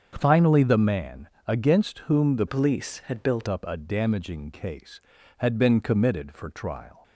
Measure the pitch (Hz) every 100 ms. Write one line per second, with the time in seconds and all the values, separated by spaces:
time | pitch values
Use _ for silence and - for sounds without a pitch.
0 | _ - 143 160 170 151 127 110 107 101
1 | 71 65 73 _ - 117 131 180 - -
2 | - 147 147 127 101 135 143 131 - -
3 | - 120 131 117 107 95 90 82 78 101
4 | 113 104 87 80 73 - 95 73 - -
5 | _ _ - _ 123 113 123 117 - 104
6 | 123 87 71 - - - 90 71 62 -
7 | _